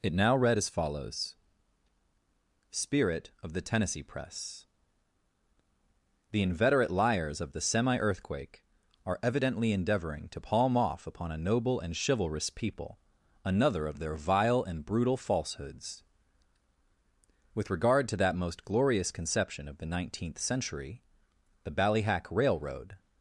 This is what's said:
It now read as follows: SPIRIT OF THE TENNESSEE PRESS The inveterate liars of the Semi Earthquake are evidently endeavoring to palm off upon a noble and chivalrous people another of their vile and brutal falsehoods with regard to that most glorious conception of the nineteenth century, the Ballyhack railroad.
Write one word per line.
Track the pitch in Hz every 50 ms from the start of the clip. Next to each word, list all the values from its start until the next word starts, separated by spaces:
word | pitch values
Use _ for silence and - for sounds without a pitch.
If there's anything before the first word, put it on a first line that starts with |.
| -
It | 110 78
now | 92 101 117 131
read | 135 127 117 117
as | 104 - -
follows: | - 87 80 76 73 73 67 - - - - - - _ _ _ _ _ _ _ _ _ _ _ _ _ _ _ _ _ _ _ _ _ _ _ _ _ _ _
SPIRIT | - - - _ 143 143 127 90 82 78 - - _ _ -
OF | 82
THE | 78 92
TENNESSEE | - - 123 113 101 87 - 78 65
PRESS | - - 71 - - - - - - - - - _ _ _ _ _ _ _ _ _ _ _ _ _ _ _ _ _ _ _ _ _ _ _ _ _ _ _ _ _ _ _ _ _
The | - 104
inveterate | 98 92 85 80 110 131 143 135 117 -
liars | 90 92 107 120 113 92 80 76 71 -
of | 85 69
the | - -
Semi | - - - 113 123 131 127
Earthquake | - - 107 92 - - - 78 69 69 - - - _ _ _ _ _ _ _ _ _
are | 95 90 -
evidently | - 120 117 143 135 131 110 98 117 113 104
endeavoring | 98 87 104 104 98 82 80 76 73 78 80
to | -
palm | - - - 107 113 123 131 123
off | 120 117 80 71 - -
upon | 82 - - 90 82
a | 80 78
noble | 80 92 113 123 113 127 127 -
and | 85 85 78 -
chivalrous | - - 135 110 92 80 78 76 - -
people | _ - 120 101 - - 73 - - _ _ _ _ _ _ _ _ _
another | _ 95 92 101 127 147 104 80 76
of | 76 73 71
their | 80 78 80
vile | 78 76 87 95 98 107 117 123 127
and | - 95 85 80 73
brutal | - 101 117 120 123 131
falsehoods | 127 - - 104 85 76 - - - 76 67 - 120 - - - - _ _ _ _ _ _ _ _ _ _ _ _ _ _ _ _ _ _ _ _ _ _ _ _ _ _ _ _ _ _ -
with | 110 101 -
regard | 98 82 98 120 127 143 135 110
to | 110
that | 90 95 92 85
most | 90 90 85 - - _
glorious | - 95 117 139 139 120 98 87 -
conception | - - 85 - - 113 95 - - - 71
of | 71 71 -
the | 80
nineteenth | 80 85 90 87 - - - 87 80 73
century, | - - - 127 131 120 - 87 71 67 73 107 - _ _ _ _ _ _ _ _ _ _ _ _
the | _ -
Ballyhack | 73 - 95 104 107 113 101 110 98 85 - -
railroad. | 85 101 135 135 95 76 73 69 65 65 62 - 95 - _ _ _ _